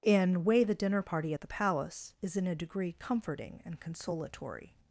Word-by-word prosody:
In 185 -5 +6
way 225 +5 +7
the 215 -3 +2
dinner 200 -1 +1
party 160 -4 -2
at 150 - -3
the - - -13
palace 185 -9 -1
is 200 -1 -4
in 185 -2 +1
a 175 - 0
degree 170 +2 -4
comforting 215 - -4
and 165 -3 -10
consolatory. 165 -1 -8
185 Hz, 185 wpm, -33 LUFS, 165-200 Hz, -, way